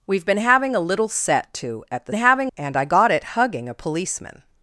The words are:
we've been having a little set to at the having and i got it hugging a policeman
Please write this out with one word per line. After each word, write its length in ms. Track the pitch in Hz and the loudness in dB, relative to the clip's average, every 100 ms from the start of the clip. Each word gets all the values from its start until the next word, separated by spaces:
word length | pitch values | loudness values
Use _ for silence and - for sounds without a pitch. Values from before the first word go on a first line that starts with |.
| - | -2
we've 180 | 196 | -2
been 120 | 175 202 | 0 0
having 380 | 240 262 262 | 4 4 4
a 40 | 185 | -2
little 280 | 170 196 220 | 0 0 -2
set 460 | - - 143 - | -2 2 0 0
to 320 | - 127 113 - | -10 -8 -10 -8
at 160 | 123 - | -10 -6
the 60 | |
having 380 | 208 247 262 269 - | 2 4 4 0 -6
and 220 | 143 135 | -4 -2
i 80 | 143 | 2
got 260 | 175 226 | 4 4
it 240 | 156 - - | 2 -2 -2
hugging 320 | 247 147 120 | -2 -2 -10
a 60 | |
policeman 680 | 117 170 160 180 - - - _ _ | -10 -6 -6 -6 -10 -12 -20 _ _